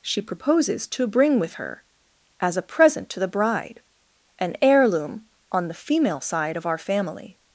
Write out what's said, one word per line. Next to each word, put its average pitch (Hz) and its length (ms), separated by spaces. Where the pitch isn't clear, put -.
"She - 200
proposes 269 640
to 254 200
bring 262 320
with 165 160
her, - 320
as 175 160
a 185 60
present - 480
to - 100
the 185 80
bride, 208 520
an 180 220
heirloom 226 680
on 175 180
the 160 60
female 262 460
side 160 360
of 170 100
our 160 120
family. 196 600